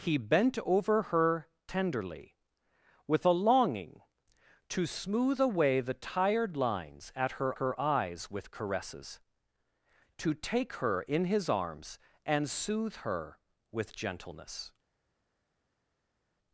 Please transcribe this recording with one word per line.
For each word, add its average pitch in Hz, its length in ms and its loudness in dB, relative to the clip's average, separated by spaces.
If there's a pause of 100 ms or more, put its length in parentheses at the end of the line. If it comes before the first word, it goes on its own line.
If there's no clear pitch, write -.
He 156 140 2
bent 160 480 4
over 202 380 2
her 165 440 2 (200)
tenderly, 127 680 -4 (680)
with 151 180 2
a 180 60 8
longing 180 720 4 (680)
to 180 180 0
smooth 247 520 0
away 170 400 4
the 127 140 -2
tired 196 640 0
lines 90 580 -2
at 131 180 0
her - 260 -2
her 131 260 -2
eyes 120 500 0
with 101 220 -8
caresses, 95 680 -6 (960)
to 156 180 0
take 247 380 -2
her 101 280 0
in 165 240 0
his 185 240 0
arms 85 480 -4 (260)
and 147 240 2
soothe 214 500 -4
her 85 420 -6 (320)
with 107 240 -4
gentleness. 87 760 -8 (1800)